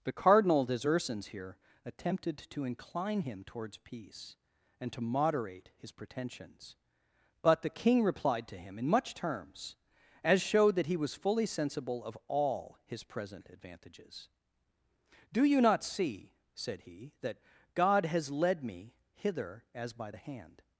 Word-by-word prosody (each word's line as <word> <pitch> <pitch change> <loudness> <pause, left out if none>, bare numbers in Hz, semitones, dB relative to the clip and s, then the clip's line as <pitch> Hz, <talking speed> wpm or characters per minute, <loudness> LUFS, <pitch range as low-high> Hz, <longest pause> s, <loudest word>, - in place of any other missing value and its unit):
The 130 - -4
cardinal 185 -8 +7
des 125 +2 -2
Ursins 135 - 0
here 95 -3 -12 0.3
attempted 175 -3 -4
to 145 - -8
incline 175 - -4
him 110 - -7
towards 110 -2 -10
peace, 115 -3 -15 0.5
and 120 -3 -6
to 120 - -8
moderate 115 - -1
his - - -15
pretensions; 125 0 -12 0.7
but 160 0 +6
the 160 - -2
king 235 +9 +4
replied 120 - 0
to 95 - -13
him 95 +3 -14
in 125 +4 -3
much 235 +10 +3
terms - - -7 0.5
as 185 +4 +6
showed 210 +2 +5
that 175 - +1
he 180 +3 0
was 150 -5 -3
fully 215 +3 0
sensible 145 -8 -4
of 110 - -9
all 145 -1 -1
his - - -10
present - - -11
advantages: - - -17 1.0
"Do 245 +6 +4
you 285 -2 +6
not 220 -7 +6
see," - - -4 0.2
said - - -7
he, 120 +12 -18
"that - - -6 0.3
God 195 +1 +5
has 165 -3 -2
led 165 +1 +1
me 110 +1 -11 0.2
hither 200 - -5
as 120 -1 -8
by 110 -3 -10
the 110 - -15
hand? 135 -6 -14
145 Hz, 155 wpm, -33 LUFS, 115-180 Hz, 1.0 s, cardinal